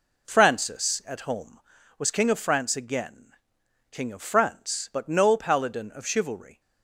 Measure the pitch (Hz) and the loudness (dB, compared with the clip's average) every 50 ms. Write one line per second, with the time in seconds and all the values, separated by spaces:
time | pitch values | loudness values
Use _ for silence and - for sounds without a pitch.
0 | _ _ _ _ _ - - 226 214 170 127 - - - - - - - - - | _ _ _ _ _ 0 6 6 6 6 6 2 -6 -8 -6 -4 -4 -4 -4 -4
1 | _ - 135 - - - 123 101 - 60 - _ _ _ _ _ _ _ _ _ | _ -12 -12 -10 -6 -8 -6 -8 -8 -16 -20 _ _ _ _ _ _ _ _ _
2 | 143 - - - 220 233 214 - - - 151 139 127 113 - 139 123 113 135 127 | -4 -2 2 2 2 2 2 0 2 0 0 2 0 -2 -6 -6 -4 -4 -4 -4
3 | 104 78 - - - _ _ _ _ _ _ _ _ _ _ _ _ _ - - | -4 -6 -12 -20 -20 _ _ _ _ _ _ _ _ _ _ _ _ _ -10 -8
4 | 131 117 101 98 - - - 220 226 - - _ _ - - - - - - 135 | -8 -8 -8 -10 -10 2 2 2 2 2 -2 _ _ -8 -8 -8 -10 -6 -6 -8
5 | - - 160 185 196 208 226 220 - 180 156 139 131 127 113 120 107 107 - 139 | -4 0 2 4 4 4 4 2 2 0 0 2 2 -2 -4 -6 -10 -8 -14 -12
6 | 135 - - 220 190 147 113 90 73 65 - _ _ _ _ _ | -8 -2 -2 -2 -2 -2 -8 -10 -12 -20 -20 _ _ _ _ _